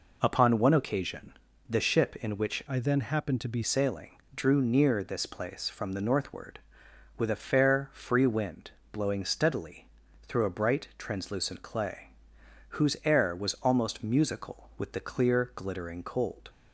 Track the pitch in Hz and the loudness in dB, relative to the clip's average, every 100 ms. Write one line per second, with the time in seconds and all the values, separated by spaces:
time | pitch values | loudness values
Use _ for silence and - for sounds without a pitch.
0 | _ _ 123 - 120 113 123 156 - 101 | _ _ 0 4 4 6 4 4 2 -4
1 | 87 - - - _ _ - 113 - 165 | -4 -10 -16 -20 _ _ -2 0 2 2
2 | 135 - 110 101 107 - - 131 123 143 | 2 -2 -6 -2 -4 -4 -4 -2 2 0
3 | 110 156 - 127 120 117 110 131 139 82 | 2 -2 0 -2 -2 -2 0 0 0 -2
4 | - - _ - 131 143 120 127 147 110 | -12 -20 _ 0 2 4 4 4 4 2
5 | 90 95 - - 92 95 - - 101 98 | -2 -6 -6 -6 -10 -8 -10 -6 -6 -2
6 | 104 139 - - 50 - _ - - - | 0 0 0 -12 -14 -18 _ -20 -20 -20
7 | - - 113 104 - 131 135 135 139 - | -20 -4 -2 -2 2 4 6 4 -2 -14
8 | - 123 131 110 98 76 - - _ 107 | 0 4 4 2 -4 -8 -18 -20 _ -4
9 | 101 101 92 - 156 110 80 - - - | -2 -2 -4 0 0 0 -8 -16 -20 -20
10 | _ - - 123 104 87 110 135 - - | _ -20 -4 0 0 0 0 0 -4 -14
11 | - 101 - 98 - 90 - 113 101 - | -6 -6 -4 -6 -6 -8 -8 -4 -4 -6
12 | - - - - - - - - 151 - | -18 -20 -20 -20 -20 -20 -16 0 0 0
13 | 156 151 92 87 101 - 127 127 113 - | 2 4 2 -2 -6 -2 2 2 0 -4
14 | 110 127 151 - - - - - - - | 0 2 2 -2 -8 -14 -18 -10 -6 -6
15 | - - 123 123 123 - 95 92 85 87 | -6 0 2 2 0 -6 -6 -6 -8 -10
16 | 85 127 113 - - _ - | -6 -2 -2 -4 -20 _ -20